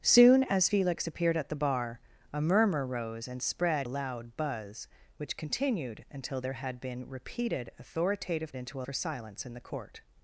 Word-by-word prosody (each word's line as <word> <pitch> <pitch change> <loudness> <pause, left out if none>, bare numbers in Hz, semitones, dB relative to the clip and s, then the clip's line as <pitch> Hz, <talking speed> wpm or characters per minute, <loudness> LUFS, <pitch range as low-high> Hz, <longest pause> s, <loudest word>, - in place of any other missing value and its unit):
Soon 250 +2 +10
as 190 -5 +5
Felix 180 -4 +2
appeared 165 0 +1
at 155 - -2
the 155 - -3
bar, 125 -5 -1 0.3
a 150 - -2
murmur 175 -4 +4
rose 115 -2 -5
and 125 0 -8
spread 155 -7 +1
a - - -6
loud 125 -4 -5
buzz, 115 -9 -4 0.3
which 150 - -5
continued 155 - -2
until 135 -1 -5
there 130 +1 -3
had 130 -1 -6
been 125 0 -7
repeated 135 - -4
authoritative 165 0 -2
into 130 +1 -7
for 130 +2 -6
silence 130 - -4
in 125 - -9
the 120 - -11
Court. - - -9
140 Hz, 170 wpm, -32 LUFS, 125-170 Hz, 0.3 s, Soon